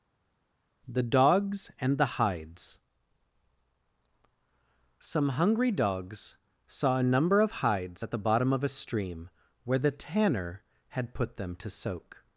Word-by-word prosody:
THE 125 +1 -1
DOGS 185 - +4
AND 135 +2 +1
THE 145 -4 +1
HIDES 85 -4 -2 2.2
Some 145 -3 0
hungry 215 - +3
Dogs 95 - -2 0.3
saw 130 -1 +1
a 130 - +2
number 150 +11 +4
of 215 0 +2
hides 95 -2 -1
at 115 - -7
the 120 - -2
bottom 115 +5 +2
of 135 +1 -1
a - - +3
stream 95 -10 -4 0.3
where 130 +2 +1
the 150 - +3
Tanner 135 - -1 0.3
had 125 -2 -6
put 120 -1 -3
them 90 -4 -7
to 95 - -9
soak. - - -6
125 Hz, 130 wpm, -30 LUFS, 100-145 Hz, 2.2 s, DOGS